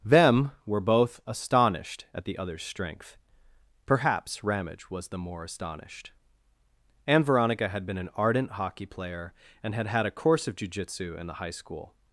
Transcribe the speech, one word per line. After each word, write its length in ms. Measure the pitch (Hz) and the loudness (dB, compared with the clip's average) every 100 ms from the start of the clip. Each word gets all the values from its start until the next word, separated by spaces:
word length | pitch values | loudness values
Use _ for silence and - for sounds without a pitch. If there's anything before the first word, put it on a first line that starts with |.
Them 480 | 104 156 156 120 139 - | 8 8 8 6 2 -6
were 140 | - 104 | -4 -2
both 420 | 95 113 120 - - | 4 4 4 0 -10
astonished 760 | - - 127 120 82 - - - | -10 2 4 4 2 -8 -14 -12
at 120 | 90 | -10
the 100 | 98 92 | -8 -6
other's 240 | 92 80 | -8 -8
strength. 540 | - - 87 80 - - _ _ _ _ _ _ | -10 -8 -8 -8 -18 -20 _ _ _ _ _ _
Perhaps 580 | - 135 139 98 - - | 0 2 4 0 -6 -4
Ramage 460 | 104 101 85 85 - | -2 0 -2 -10 -10
was 200 | 92 - | -10 -8
the 100 | 92 | -8
more 240 | 90 85 | -8 -10
astonished. 680 | 82 - 85 80 - - - _ _ _ _ _ _ _ _ _ | -12 -10 -10 -10 -14 -18 -18 _ _ _ _ _ _ _ _ _
Ann 200 | - 156 | 2 4
Veronica 420 | 143 127 117 117 104 | 4 4 2 0 -2
had 180 | 101 | -4
been 120 | 98 92 | -6 -6
an 120 | 92 | -6
ardent 360 | - 110 120 131 | 0 2 2 -2
hockey 340 | 104 92 - | -4 -6 -6
player 480 | 98 - 90 87 85 _ - _ | -14 -10 -8 -8 -12 _ -20 _
and 140 | 110 | -6
had 120 | 110 107 | -4 -2
had 180 | 113 | 0
a 60 | 104 | 0
course 360 | - 160 160 - | 0 2 2 0
of 80 | |
jiu 140 | 101 101 | -6 -8
jitsu 480 | 101 90 - 87 82 | -6 -8 -8 -8 -8
in 100 | 85 | -10
the 140 | 78 | -8
High 100 | 87 | -8
School. 440 | - - 78 - _ _ | -10 -12 -12 -14 _ _